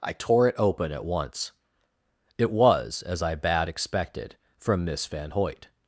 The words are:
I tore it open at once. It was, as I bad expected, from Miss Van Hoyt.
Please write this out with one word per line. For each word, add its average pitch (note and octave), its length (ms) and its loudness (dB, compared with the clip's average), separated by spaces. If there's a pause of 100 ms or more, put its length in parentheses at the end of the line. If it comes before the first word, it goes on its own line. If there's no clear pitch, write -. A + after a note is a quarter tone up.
I E2+ 100 -6
tore A#2+ 340 4
it A#2+ 100 0
open F2+ 340 2
at D2 140 -6
once. E2 460 -4 (840)
It A2+ 140 0
was, F#2+ 500 4
as F2 200 -4
I E2 140 -2
bad E2 340 0
expected, - 680 -6 (220)
from F#2+ 260 0
Miss D#2 220 -4
Van D2+ 260 -8
Hoyt. F#2 380 -2 (200)